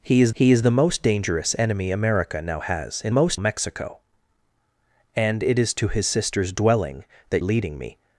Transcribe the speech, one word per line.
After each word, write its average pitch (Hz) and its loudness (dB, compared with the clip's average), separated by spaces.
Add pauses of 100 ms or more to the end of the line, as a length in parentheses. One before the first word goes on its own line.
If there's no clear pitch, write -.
He 127 4
is 117 4
he 127 4
is 117 6
the 120 4
most 147 2
dangerous 95 0
enemy 101 0
America 101 0
now 80 -6
has 76 -6
in 110 -2
most 135 2
Mexico." - -6 (1120)
"And 110 -2
it 123 2
is 120 0
to 110 -2
his 104 -2
sister's 98 -2
dwelling 95 0 (240)
that 87 0
leading 95 -2
me?" 62 -12 (220)